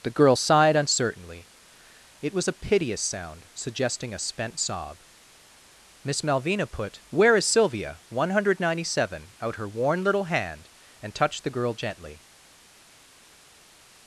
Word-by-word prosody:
The 120 - -4
girl 135 +1 +7
sighed 155 +3 +6
uncertainly. 90 - 0 0.7
It 150 - -5
was 180 -1 -1
a 185 - 0
piteous 200 -7 -1
sound, 85 -4 -5
suggesting - - -4
a - - -9
spent - - -5
sob. - - -4 1.0
Miss 140 0 -2
Malvina 155 +5 0
put 105 -3 -10
WHERE 230 0 +7
IS 185 - +3
SYLVIA? 100 - +2
One 130 +9 -1
hundred 200 -2 +2
ninety 165 -1 -1
seven 80 +4 -3
out 115 -1 -5
her 105 -2 -8
worn 145 - -1
little 200 0 +2
hand 90 - -4 0.3
and 105 0 -12
touched 150 - -1
the 150 - -3
girl 120 -2 -2
gently. 80 -8 -10
140 Hz, 140 wpm, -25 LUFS, 100-170 Hz, 1.0 s, girl